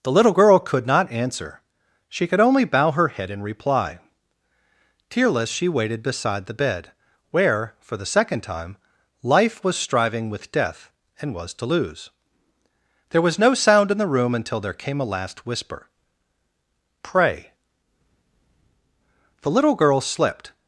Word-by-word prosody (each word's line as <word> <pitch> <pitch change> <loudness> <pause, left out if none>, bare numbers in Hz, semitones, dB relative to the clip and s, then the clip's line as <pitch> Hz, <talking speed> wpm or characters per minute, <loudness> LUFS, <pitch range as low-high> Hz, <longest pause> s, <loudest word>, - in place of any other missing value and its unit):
The 130 - -3
little 220 - +6
girl 195 +1 +8
could 130 -7 -3
not 185 +7 +3
answer; 120 +2 -6 0.5
she 175 - -3
could 185 +3 0
only 255 +3 +5
bow 140 -3 +3
her 165 +1 +2
head 95 -6 -9
in 100 0 -10
reply. 110 +6 -3 1.1
Tearless, 235 - +1
she 145 +11 -2
waited 115 -7 -3
beside 105 -7 -4
the - - -11
bed, 120 - -3 0.4
where, - - +1
for - - -10
the - - -12
second - - 0
time, 85 +4 -10 0.4
Life 190 - +2
was 185 -2 0
striving 115 -3 -1
with 105 - -12
Death, - - -3 0.3
and - - -7
was - - -10
to - - -9
lose. - - -3 1.0
There 165 - +2
was 170 -2 +1
no 240 +5 +6
sound 210 -4 +5
in 205 - 0
the 210 -1 0
room 125 -5 0
until 115 -1 -4
there 100 - -6
came 140 0 -6
a 125 -6 -4
last 95 0 -8
whisper, 120 -1 -8 1.1
"Pray." - - 0 1.9
The - - -2
little 280 +3 +4
girl 145 - +4
slipped - - -3
135 Hz, 150 wpm, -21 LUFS, 115-190 Hz, 1.9 s, girl